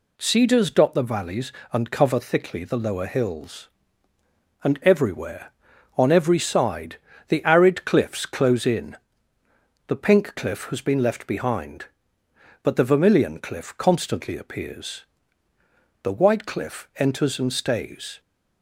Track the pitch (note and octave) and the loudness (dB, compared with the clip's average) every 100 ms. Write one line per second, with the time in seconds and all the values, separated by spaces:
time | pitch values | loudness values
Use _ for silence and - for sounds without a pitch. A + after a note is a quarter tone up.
0 | _ _ - A3+ A#3+ B3 F3+ - D3+ D3 | _ _ 0 2 4 4 4 4 4 2
1 | B2 A2 F2 G#2 C3 - - A#2+ A#2 - | -2 -4 -4 -8 -8 -16 -6 -4 -4 2
2 | C#3 B2 - D#3 - F2 F2+ B2+ G#2+ F#2 | 2 2 -2 -6 -4 -12 -6 -6 -4 -4
3 | F#2+ C3+ G#2+ D#2+ - - - _ _ _ | -4 -4 -4 -6 -14 -20 -20 _ _ _
4 | _ _ _ _ _ _ C#3+ C#3+ F#3 F3+ | _ _ _ _ _ _ -2 2 2 4
5 | A#2+ D#2 D#2 - - _ _ _ _ - | 0 -4 -12 -12 -18 _ _ _ _ 0
6 | C3 F3 D#3 F3 - F3+ A#2 D#2+ B1+ - | 4 4 4 0 0 0 -2 -4 -12 -18
7 | _ - _ D#3+ - E3 F#3 F#3 - D#3+ | _ -20 _ -2 4 6 6 4 0 0
8 | - - - - C3 B2 B2+ A2 - - | 0 -8 -10 0 2 2 0 -4 -6 -18
9 | _ _ _ _ _ _ _ _ - C3+ | _ _ _ _ _ _ _ _ -10 -4
10 | - G#3 G3 - G#2 G2+ - C3 - C#3 | 4 4 2 -8 -6 -6 -8 -6 -2 0
11 | A#2+ - - G2 B2+ G#2+ D2 F2+ - _ | 0 -2 -8 -4 -2 -4 -6 -16 -20 _
12 | _ _ _ _ _ _ - C3 B2+ C#3+ | _ _ _ _ _ _ -2 0 2 4
13 | F#3 F#3+ F2 D#2 - F2 - - - F3 | 6 4 2 -6 -10 -12 -12 0 2 2
14 | - F#2 - D#2+ - - D2+ - - - | -2 -6 -6 -10 -10 -10 -10 -12 -14 -16
15 | _ _ _ _ _ _ _ _ _ _ | _ _ _ _ _ _ _ _ _ _
16 | F#2+ G2+ F#3+ G#3+ - - D#2 - - - | -8 2 2 2 -4 -10 -10 -12 -18 -2
17 | C#3 C3+ D3 - B2+ B2+ - A2+ C2+ - | -2 0 -2 0 -4 -4 -2 -4 -6 -14
18 | - - _ _ _ _ | -16 -18 _ _ _ _